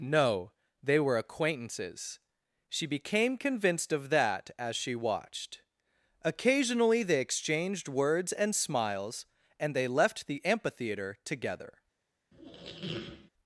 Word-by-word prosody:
No, 135 -9 +3 0.3
they 145 +2 +5
were 135 -4 +3
acquaintances; 120 0 -4 0.5
she 165 - -2
became 210 - +1
convinced 200 - +1
of 140 -3 -2
that 155 0 +3
as 120 -2 -5
she 125 - -2
watched; 115 0 -4 0.6
occasionally 235 - +4
they 170 - +3
exchanged 165 +7 -1
words 145 +6 +1
and 210 0 +1
smiles, 105 - -1 0.3
and 150 -1 -2
they 130 -1 +2
left 150 - +3
the 145 -1 -6
amphitheater 110 - -2
together. - - -6
155 Hz, 105 wpm, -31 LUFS, 125-200 Hz, 0.6 s, they